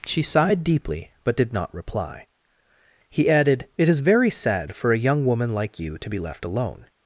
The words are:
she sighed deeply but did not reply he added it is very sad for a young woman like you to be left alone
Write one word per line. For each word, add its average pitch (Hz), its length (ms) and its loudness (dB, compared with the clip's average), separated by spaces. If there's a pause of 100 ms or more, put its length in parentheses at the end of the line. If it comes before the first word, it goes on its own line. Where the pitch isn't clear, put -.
she - 160 -2
sighed 165 400 2
deeply 147 480 -2 (120)
but 120 140 0
did 120 160 0
not 92 180 -4
reply 85 540 -8 (840)
he 151 180 2
added 143 380 2 (100)
it 165 100 4
is 160 120 4
very 214 320 4
sad 92 440 -2
for 117 180 2
a 113 120 0
young 139 220 2
woman 120 260 0
like 107 240 -4
you 78 220 -8
to - 100 -10
be 104 80 -4
left 82 260 -8
alone 95 440 -6 (180)